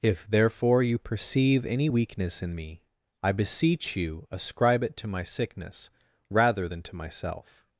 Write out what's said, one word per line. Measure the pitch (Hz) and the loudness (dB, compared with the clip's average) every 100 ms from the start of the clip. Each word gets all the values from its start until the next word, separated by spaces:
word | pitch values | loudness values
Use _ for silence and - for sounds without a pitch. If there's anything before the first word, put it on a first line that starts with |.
"If, | 113 95 - | 2 0 2
therefore, | 107 113 - 120 123 | 4 4 4 4 4
you | 123 117 | 4 0
perceive | - 110 - 131 131 135 | -2 -6 -2 2 4 4
any | - 123 | 2 0
weakness | 151 117 117 - 90 - | 2 2 0 -2 -4 -4
in | 90 | -6
me, | 85 78 80 _ _ _ _ | -6 -10 -14 _ _ _ _
I | 95 | -2
beseech | 98 101 - 160 170 - - | 0 -2 2 2 2 -4 -4
you | 82 80 - | -4 -6 -10
ascribe | 95 - - 120 120 | -10 -10 0 2 2
it | 123 - | -2 -6
to | 107 | -8
my | 95 | -6
sickness | 87 - 120 - 82 - - _ _ _ _ | -6 -6 -6 -6 -14 -14 -18 _ _ _ _
rather | 107 120 101 87 | 4 4 2 -4
than | 85 | -6
to | - 87 | -10 -12
myself." | 78 - 87 80 _ _ _ | -12 -8 -8 -8 _ _ _